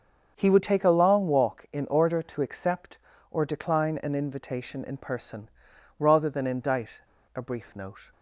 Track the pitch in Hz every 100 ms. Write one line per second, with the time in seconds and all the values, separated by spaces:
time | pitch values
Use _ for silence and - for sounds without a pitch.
0 | _ _ _ _ 196 196 - 196 185 170
1 | 180 202 185 139 117 - - 143 139 147
2 | 165 165 160 - 135 - 175 180 - -
3 | _ _ _ - 151 147 - 156 156 156
4 | 143 143 143 135 - 127 - 135 - 135
5 | - 123 - 107 107 _ _ - _ _
6 | 151 156 151 139 131 127 135 131 113 -
7 | _ _ _ - 120 120 - 101 98 -
8 | - _